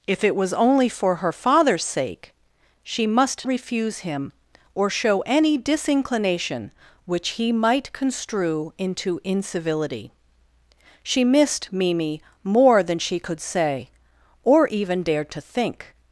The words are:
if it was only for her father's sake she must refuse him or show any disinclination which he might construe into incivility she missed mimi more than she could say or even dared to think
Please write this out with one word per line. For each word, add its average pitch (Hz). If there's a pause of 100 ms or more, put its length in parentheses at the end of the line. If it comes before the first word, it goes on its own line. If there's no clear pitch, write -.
if 190
it 190
was 190
only 254
for 185
her 175
father's 262
sake - (500)
she -
must 247
refuse 233
him 143 (420)
or 196
show 202
any 302
disinclination 220 (340)
which 175
he 233
might 233
construe 165
into 185
incivility 160 (920)
she -
missed 277
mimi 170 (220)
more 220
than 170
she 175
could 165
say 143 (540)
or 285
even 185
dared 151
to 151
think - (180)